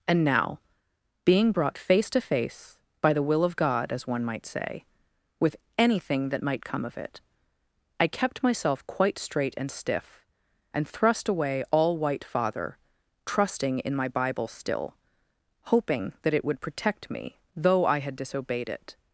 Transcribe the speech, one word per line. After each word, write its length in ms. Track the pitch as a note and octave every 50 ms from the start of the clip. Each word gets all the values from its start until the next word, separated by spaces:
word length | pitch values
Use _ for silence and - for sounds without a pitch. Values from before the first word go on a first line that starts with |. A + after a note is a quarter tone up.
| _
And 160 | - F3 E3+ D#3+
now, 360 | D3 C3 - - - D3+ - _ _ _ _ _ _ _ _ _ _ _ _ _
being 260 | - F3+ G3 A3 A#3
brought 260 | G3 F3+ D3+ C#3 -
face 320 | - - - F#3 G3 A3 -
to 100 | - B3+
face, 580 | - - D3+ B2 A#2 A#2+ - - - - - _ _ _ _ _
by 140 | - D#3 D3+
the 100 | D3 C#3+
will 200 | C#3+ D3+ D#3 F3
of 120 | F3 E3+
God 360 | - D#3+ C#3+ B2 A#2 B2+ -
(as 140 | B2+ B2+ -
one 180 | B2+ B2 A#2+ A#2+
might 200 | A#2 A2+ - -
say) 400 | - - - - - - - _ _ _ _ _ _ _ _ _ _ _ _
with 160 | E3+ D#3 - - _ _ _
anything 540 | - A#3 A#3+ A3+ F3+ - - C#3+ C3+ C3+ C3+
that 140 | C#3 - -
might 200 | C#3+ C3+ - -
come 220 | - - C3+ B2+
of 120 | A#2 -
it, 240 | - - - - - _ _ _ _ _ _ _ _ _ _ _ _ _ _ _ -
I 80 | E3+
kept 360 | E3 - - B3+ B3+ - - -
myself 420 | B3 A#3 - - D#3 C3+ - -
quite 320 | - - - F#3 G3+ -
straight 380 | - - - - D3+ C#3 C3 -
and 140 | - C3+ C#3
stiff, 520 | - - - - G#2+ F2 - - - - _ _ _ _ _ _ _ _ _ _
and 160 | - D3 D3+
thrust 400 | - - - A3 A3+ A3 - -
away 360 | - G3 E3 D3 C#3 C3+ C3+ - _
all 260 | - D#3 D#3+ E3+ F3
white 260 | D#3+ D3+ D3 C#3+ - -
father, 540 | - - B2 A#2 A2 - - E2+ - - _ _ _ _ _ _ _ _ _ _
trusting 540 | - - - G3+ F#3+ - - C#3 C3+ C3 B2+
in 160 | - - C#3+
my 120 | C3+ C3
Bible 400 | C3 - C3 B2+ C3 - - A#2
still, 480 | - - - - - - - D2 - _ _ _ _ _ _ _ _ _ _ _ _ _ _
hoping 520 | _ - A#3 A#3+ - - D3 A#2 F#2+ - - _
that 120 | - D#3+ D3
it 120 | D3 -
would 160 | D3 D3 -
protect 480 | - D#3+ - - - G#3+ G3+ _ - -
me, 280 | - A1 A#1 - _ _ _ _ _
though 300 | D#3+ D3+ F#3 F#3 F#3 F3
I 140 | - C#3+ D3
had 180 | C3+ C#3+ C3
disobeyed 540 | C3 C#3 - - C#3 C3 - B2 A#2+ A#2+ -
it. 260 | D#2+ - _ - - _ _ _